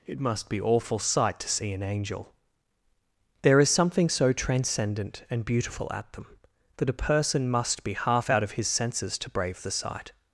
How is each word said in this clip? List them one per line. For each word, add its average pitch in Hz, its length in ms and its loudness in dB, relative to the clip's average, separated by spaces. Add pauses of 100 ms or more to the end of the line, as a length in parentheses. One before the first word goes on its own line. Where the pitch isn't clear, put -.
It 170 120 -6
must 120 300 -2
be 107 100 -2
awful 113 400 2
sight 113 400 0
to - 100 -8
see 104 240 -2
an 95 100 -6
angel! 98 500 -4 (1080)
There 135 160 8
is 143 100 6
something 175 400 4
so 131 240 4
transcendent 110 960 -2
and 117 160 -2
beautiful - 480 -2
at - 200 -10
them, - 120 -14 (520)
that 131 120 0
a 123 40 -2
person 151 560 0
must 120 340 0
be 104 100 -4
half 120 360 0
out 107 140 4
of 101 100 -4
his 113 160 -2
senses 117 500 -4
to - 120 -10
brave 90 320 -4
the 95 80 -6
sight. - 420 -8 (220)